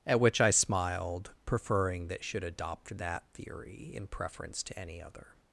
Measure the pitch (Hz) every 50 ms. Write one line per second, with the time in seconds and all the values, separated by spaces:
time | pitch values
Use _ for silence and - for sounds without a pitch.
0 | _ - 127 117 120 117 - - 120 107 98 - - - 104 92 90 90 90 90
1 | 87 87 87 90 98 - - _ _ - 123 113 - - 110 98 95 92 90 87
2 | 87 85 92 - - - - 101 90 87 82 - 87 82 82 - _ - - 95
3 | 87 85 85 - _ _ _ - - - - - - - - - - 156 - -
4 | 101 - - - 90 87 - - 85 82 - - - - - - 95 82 82 85
5 | 80 78 - - - - - _ _ _